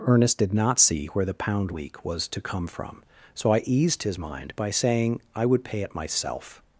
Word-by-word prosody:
Ernest 120 -1 +6
did 105 -3 0
not 110 +4 +2
see 75 -2 +7
where 95 +4 -2
the 95 - -4
pound 100 -3 -3
week 80 -4 -11
was - - -3
to - - -7
come 85 -3 -6
from, - - -12 0.3
so 110 - +1
I 110 - +3
eased 150 +5 +2
his 100 -4 -3
mind 75 -5 -10
by 105 -1 -3
saying 115 +1 +1
I 115 +2 -1
would 125 0 +3
pay 110 -4 -6
it 100 - -8
myself. - - -5
105 Hz, 210 wpm, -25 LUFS, 95-120 Hz, 0.3 s, see